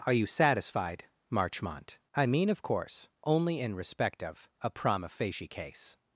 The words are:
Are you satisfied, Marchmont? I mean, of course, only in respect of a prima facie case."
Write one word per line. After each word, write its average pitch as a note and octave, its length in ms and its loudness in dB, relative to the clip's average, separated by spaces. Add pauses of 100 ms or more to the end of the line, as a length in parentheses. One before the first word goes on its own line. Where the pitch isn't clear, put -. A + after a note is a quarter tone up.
Are B2+ 100 4
you A2+ 120 6
satisfied, G2+ 800 0 (240)
Marchmont? F#2 680 -2 (160)
I C#3 100 4
mean, D3+ 240 2
of - 140 -2
course, - 440 -4 (160)
only E3 360 2
in A2+ 160 -2
respect F#2 480 -2
of D#2+ 260 -10 (120)
a - 100 -2
prima F#2+ 380 0
facie F#2+ 380 -4
case." - 480 -12 (200)